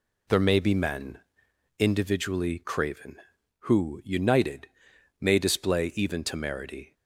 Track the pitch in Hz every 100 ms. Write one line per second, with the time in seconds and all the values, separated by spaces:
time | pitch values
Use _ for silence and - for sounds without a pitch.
0 | _ _ _ 101 98 98 101 95 82 69
1 | 67 - _ _ _ _ _ - 107 101
2 | 95 98 98 92 87 85 - - 73 69
3 | - 67 - _ _ _ - 110 82 73
4 | - 92 98 131 107 67 - _ - _
5 | _ _ 95 98 92 - 98 87 85 107
6 | 98 85 78 82 76 67 67 67 67 _